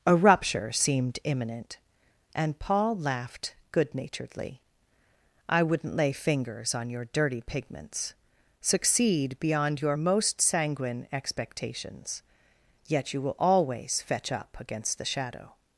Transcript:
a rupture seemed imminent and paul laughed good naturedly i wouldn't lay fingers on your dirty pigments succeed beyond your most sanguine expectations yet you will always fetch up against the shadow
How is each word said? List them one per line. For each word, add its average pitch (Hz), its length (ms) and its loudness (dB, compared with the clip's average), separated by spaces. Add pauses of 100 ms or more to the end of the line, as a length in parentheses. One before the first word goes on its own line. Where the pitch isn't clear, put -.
a 180 100 8
rupture 170 560 4
seemed 127 520 0
imminent 117 540 -4 (560)
and 160 240 -2
paul 214 380 0
laughed 135 600 -6 (160)
good 156 220 2
naturedly - 680 -8 (840)
i 170 160 4
wouldn't 160 320 -2
lay 147 160 2
fingers 120 640 -2
on 120 160 -4
your 120 160 -8
dirty 127 360 -2
pigments - 760 -8 (460)
succeed 170 800 2
beyond 147 420 0
your 147 160 2
most 180 460 0
sanguine 143 720 0
expectations - 1120 -8 (640)
yet 147 260 -2
you 139 80 -2
will 139 180 -2
always 165 600 2
fetch - 300 -4
up - 280 -6
against - 380 -6
the - 80 -8
shadow - 500 -6 (240)